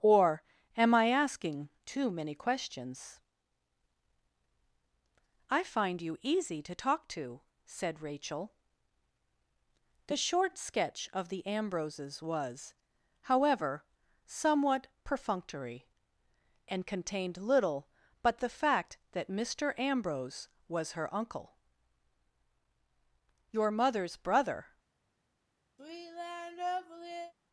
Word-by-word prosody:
Or 185 -8 +8 0.3
am 230 +1 +8
I 230 0 +8
asking 185 - +1 0.2
too 270 -2 0
many 155 -6 -5
questions?" 145 - -4 2.3
"I 280 +6 +3
find 195 - 0
you 165 -1 -5
easy 280 - +1
to 180 - -9
talk 275 - +1
to," 130 -5 -8 0.3
said 165 -4 -5
Rachel. 150 +5 -7 1.5
The 290 - 0
short 370 +4 +3
sketch - - -2
of 190 -2 -3
the 190 -2 -6
Ambroses 155 -9 -3
was, 155 -5 -5 0.5
however, 270 +1 +3 0.4
somewhat 285 -4 +3 0.2
perfunctory, 160 - -4 0.8
and 185 -1 -4
contained 185 -2 -3
little 190 - +3 0.4
but 235 -1 +4
the 245 - 0
fact 270 - +2
that 180 0 -4
Mister 235 +7 -1
Ambrose 175 - -1 0.2
was 165 -2 -3
her 160 0 -4
uncle. 215 +3 -6 1.9
"Your 215 -1 +3
mother's 215 -5 +2
brother?" 270 +10 +2
195 Hz, 90 wpm, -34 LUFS, 160-255 Hz, 2.3 s, Or